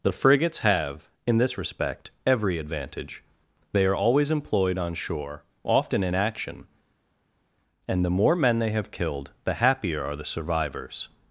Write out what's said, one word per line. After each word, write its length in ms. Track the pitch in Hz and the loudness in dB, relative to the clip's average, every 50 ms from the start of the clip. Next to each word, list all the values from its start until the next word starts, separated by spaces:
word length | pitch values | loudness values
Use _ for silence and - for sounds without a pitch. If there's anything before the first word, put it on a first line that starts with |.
| - | 0
The 80 | 101 | 0
frigates 480 | - - - 135 143 139 156 165 - - | 0 4 4 4 6 6 2 -2 -2 2
have, 500 | - 107 98 85 78 71 71 80 - _ _ _ _ | 2 2 4 4 0 -4 -6 -10 -14 _ _ _ _
in 100 | 123 117 | 0 2
this 220 | 113 123 131 - - | 2 2 2 0 -4
respect, 500 | 85 - - - 76 69 65 - _ - _ _ _ | -6 -8 -4 -2 -2 -2 -2 -8 _ -20 _ _ _
every 320 | 131 131 117 107 98 87 | 0 2 2 2 0 0
advantage; 680 | 82 76 76 80 73 67 - - 78 73 71 - - _ _ _ _ _ _ _ _ _ _ | -2 -4 -4 -4 -6 -6 -6 -8 -10 -10 -10 -14 -18 _ _ _ _ _ _ _ _ _ _
they 140 | - 101 95 | 2 2 4
are 80 | 95 95 | 4 2
always 380 | 78 98 113 127 143 147 139 | 2 2 4 4 4 2 2
employed 480 | 160 151 147 - - 101 95 92 92 90 | -2 -4 -2 0 2 2 2 2 2 0
on 160 | 87 85 85 | -2 -4 -4
shore, 480 | - - - 85 76 71 71 73 73 _ _ _ _ _ | -6 -6 -4 -4 -4 -4 -8 -10 -14 _ _ _ _ _
often 400 | - 110 131 143 - - 107 95 | 2 2 2 2 0 -2 0 0
in 120 | 90 90 | 0 2
action, 500 | 92 101 110 107 - - - - - - _ _ _ _ _ _ _ _ _ _ _ _ _ _ _ _ _ _ _ _ _ _ _ _ | 0 0 0 -2 -6 -10 -10 -10 -14 -16 _ _ _ _ _ _ _ _ _ _ _ _ _ _ _ _ _ _ _ _ _ _ _ _
and 180 | - 101 90 90 | -2 0 0 2
the 120 | 87 90 | 2 2
more 180 | 95 104 131 175 | 2 4 2 2
men 240 | 185 147 123 117 117 | 2 2 2 2 2
they 120 | 113 110 | 0 0
have 200 | 107 110 104 - | -2 -2 -4 -4
killed, 400 | - - 87 80 71 69 69 - _ _ _ | -6 -4 -4 -2 -2 -6 -8 -10 _ _ _
the 100 | 95 82 | -4 0
happier 500 | - 117 127 135 - - 90 78 73 69 | 2 2 2 2 2 -2 -4 -2 -2 -4
are 120 | 71 73 | -4 -6
the 80 | 73 73 | -6 -8
survivors. 840 | - - 85 78 80 82 80 78 71 69 67 65 64 - - - - _ _ _ _ | -8 -6 -6 -4 -2 -2 -2 -2 -4 -6 -10 -12 -10 -10 -10 -10 -10 _ _ _ _